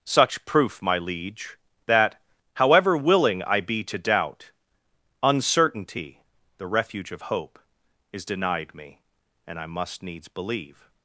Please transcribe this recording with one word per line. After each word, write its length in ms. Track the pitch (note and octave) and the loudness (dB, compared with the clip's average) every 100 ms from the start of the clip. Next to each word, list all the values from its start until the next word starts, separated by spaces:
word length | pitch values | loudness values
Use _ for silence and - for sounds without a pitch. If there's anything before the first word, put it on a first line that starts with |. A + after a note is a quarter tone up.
"Such 420 | - - B2+ - | 2 4 4 2
proof, 360 | - D#3 A#2+ - | 0 2 2 -2
my 160 | F#2+ F2+ | -2 -2
liege, 600 | F2 F2 F2+ G#2+ - - _ _ - | -2 -8 -10 -12 -18 -18 _ _ 2
that, 360 | A2+ G#2+ - _ _ _ | 4 4 -2 _ _ _
however 420 | - C3 E3+ F#3+ D#3+ | 0 6 6 6 0
willing 480 | C#3+ F#3+ B2+ F#2 | 4 4 4 0
I 160 | - G#2 | -2 -2
be 240 | F2+ A2 | -2 -6
to 140 | G2+ G2 | -6 -6
doubt, 540 | A2 G#2 D#2 - - _ _ _ _ _ _ _ | 0 0 0 -8 -20 _ _ _ _ _ _ _
uncertainty, 1000 | C3+ C#3+ - - D#3+ A2 F#2 - D2+ _ _ _ _ _ | 2 2 2 2 2 0 -10 -12 -12 _ _ _ _ _
the 100 | F#2 | -2
refuge 440 | A2 A2 G2+ F2+ | -2 -2 -10 -10
of 120 | - | -12
hope, 360 | - G#2 D#2 - _ _ _ _ _ | -6 -6 -6 -20 _ _ _ _ _
is 140 | G2+ | -14
denied 500 | - F#2+ F#2 E2+ D#2 | -8 -4 -2 -2 -6
me, 260 | D#2 D2 - _ _ _ _ - | -16 -20 -20 _ _ _ _ -14
and 120 | E2+ | -12
I 80 | D#2+ | -8
must 360 | F2 F2+ - | -6 -8 -8
needs 260 | F#2 E2 - | -12 -12 -14
believe. 640 | F#2 F#2+ A#2 D2 C#2+ _ _ | -10 -6 -8 -8 _ _ _